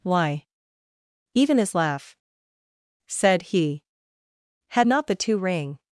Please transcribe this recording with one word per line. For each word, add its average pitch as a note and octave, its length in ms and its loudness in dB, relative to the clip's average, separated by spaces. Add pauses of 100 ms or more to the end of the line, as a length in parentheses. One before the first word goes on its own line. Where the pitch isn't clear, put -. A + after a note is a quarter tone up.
Why, D#3+ 420 -2 (880)
even C#4 240 4
his G#3 180 -2
laugh," D3+ 400 -4 (920)
said F#3 360 2
he," D3+ 400 -2 (880)
had A#3+ 180 2
not C#4 220 0
the - 80 0
two G#3+ 220 -2
ring. E3 420 -4 (140)